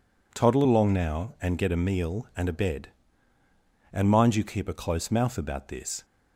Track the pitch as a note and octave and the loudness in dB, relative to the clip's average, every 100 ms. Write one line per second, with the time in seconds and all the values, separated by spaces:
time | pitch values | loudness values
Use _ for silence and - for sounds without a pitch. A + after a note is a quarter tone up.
0 | _ _ _ - A#2+ B2+ C#3 A2+ G#2 F#2+ | _ _ _ 2 4 4 4 4 4 2
1 | E2 D#2 G2 - F2+ F2 G2 E2+ F#2 F#2+ | 0 -4 -8 -6 -4 -2 0 0 0 -2
2 | E2 G2+ - - F2+ E2 G2 C#2 - _ | -4 -6 -10 -6 -6 -2 -4 -4 -12 _
3 | _ _ _ _ _ _ _ _ _ G2 | _ _ _ _ _ _ _ _ _ 0
4 | G2 G#2+ A#2 G#2+ - G#2 F2+ E2 - E2+ | 4 6 4 2 -2 -6 -6 -8 -4 -4
5 | - A2 B2 - D2 C#2 - B1+ - - | 0 0 0 -4 -8 -8 -10 -12 -10 -12
6 | _ _ _ | _ _ _